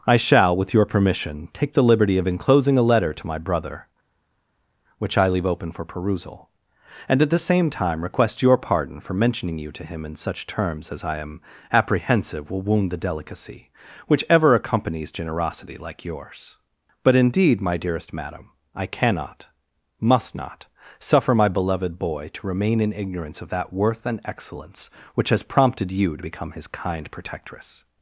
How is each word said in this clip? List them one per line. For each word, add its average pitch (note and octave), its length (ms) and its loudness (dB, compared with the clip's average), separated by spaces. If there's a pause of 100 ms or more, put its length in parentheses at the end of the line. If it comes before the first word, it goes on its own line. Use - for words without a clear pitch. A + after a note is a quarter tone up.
I A#2+ 100 6
shall, G2 400 4
with F#2+ 160 -2
your G#2+ 120 6
permission, F#2 680 -2
take - 200 -6
the C3+ 100 4
liberty G#2+ 340 4
of F2+ 100 0
enclosing C3 500 2
a B2 60 4
letter A2 300 2
to - 140 -12
my D#2+ 100 -4
brother, D#2+ 500 -6 (1120)
which - 180 -2
I F#2+ 120 6
leave F#2 160 0
open F2 260 -4
for E2+ 160 -10
perusal, F2+ 640 -6 (580)
and C3+ 140 4
at D3 80 4
the E3+ 100 2
same F3+ 300 2
time E2 340 -2
request - 380 0
your B2+ 160 6
pardon D2+ 420 -2
for - 140 -8
mentioning F#2 440 0
you D2+ 140 -8
to D2 140 -12
him D#2+ 180 -8
in D2+ 120 -10
such - 300 -6
terms D#2+ 460 -4
as D#2 100 -8
I D#2 180 -4
am D2+ 200 -10 (320)
apprehensive F#2+ 800 0
will F#2+ 100 -4
wound G2 300 2
the E2+ 60 -4
delicacy - 720 -8 (380)
which D3 220 2
ever D#3 260 6
accompanies E2 560 -2
generosity E2 680 -6
like D#2+ 260 -12
yours; - 540 -12 (440)
but B2+ 140 6
indeed, B2+ 460 4
my F2+ 160 0
dearest E2+ 340 -6
Madam, D#2 380 -12 (260)
I G2 100 -4
cannot, F#2 640 -2 (540)
must A#2+ 340 2
not, - 300 -12 (340)
suffer C3+ 340 4
my G#2+ 140 6
beloved F#2 500 -2
boy D#2+ 360 -4
to - 140 -8
remain G#2+ 340 0
in G#2+ 100 0
ignorance F#2 480 -8
of E2 120 -10
that F2+ 220 -6
worth G#2 360 -2
and A2+ 180 -4
excellence - 640 -12 (240)
which - 160 0
has G#2+ 140 2
prompted B2+ 480 2
you F#2+ 260 0
to D2 60 -12
become E2 320 -10
his D#2 160 -12
kind D#2+ 420 -8
protectress. - 760 -14 (180)